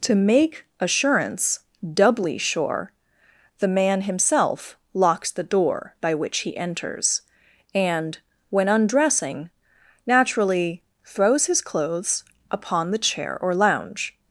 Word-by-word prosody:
To 240 - +2
make 260 +11 +3
"assurance 275 +10 +2 0.3
doubly 200 +9 +2
sure," - - -2 0.7
the 200 - +1
man 190 0 +1
himself 195 +10 +1 0.2
locks 175 -3 +2
the 180 - -5
door 185 +1 -1
by 165 -2 0
which 155 - -3
he - - -6
enters, 175 -1 -1 0.5
and, 165 -5 -1 0.3
when 195 -1 +1
undressing, 215 - +2 0.6
naturally 200 -9 +2 0.2
throws 245 +9 +3
his 355 0 +2
clothes 170 +5 -2 0.3
upon 170 -1 -3
the 215 - -1
chair 225 - -1
or 180 0 0
lounge. 205 +3 0
195 Hz, 115 wpm, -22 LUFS, 175-225 Hz, 0.7 s, make